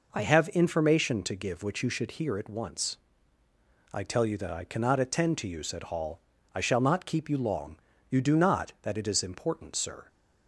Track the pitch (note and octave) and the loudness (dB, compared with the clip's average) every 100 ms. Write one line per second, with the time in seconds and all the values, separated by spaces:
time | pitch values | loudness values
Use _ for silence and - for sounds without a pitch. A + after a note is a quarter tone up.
0 | _ - G2 D#3 D#3+ F3 E3+ E3+ D#3 D#3 | _ -6 6 6 6 4 4 6 6 4
1 | - A2+ F#2 G2 G2+ E2+ G#2 - B2 - | 2 -2 -2 -4 -4 -4 -4 -2 -4 -2
2 | A2+ - D#3 G2 A2 G#2 G2 B1+ - - | -6 -4 -2 -2 -4 -8 -8 -4 -6 -6
3 | _ _ _ _ _ _ _ _ _ G#2 | _ _ _ _ _ _ _ _ _ -8
4 | F#2+ B2 A2 G#2 F2+ E2+ F2 A2+ A#2+ C3+ | -2 0 0 0 -4 -8 -8 -2 2 2
5 | C3 - E3 D#3 G2 E2 D2 E2+ - E2+ | 2 0 0 0 -4 -6 -8 -8 -6 -6
6 | D#2+ - _ _ _ F#2+ - A#2+ C3+ F3+ | -6 -8 _ _ _ -6 0 2 4 2
7 | - D#3+ D3 C#3+ A#2 E2+ D2 D2+ _ _ | 0 -4 -2 -2 0 -2 -6 -16 _ _
8 | _ C3 C3 D#3 F3+ A2 E2 _ G#2+ G#2 | _ 0 4 4 4 2 -4 _ -6 -2
9 | G#2+ G2 F#2 F2+ E3 - - - - - | 0 -2 -4 -6 -6 -6 -8 -8 -6 -10
10 | - _ _ _ | -18 _ _ _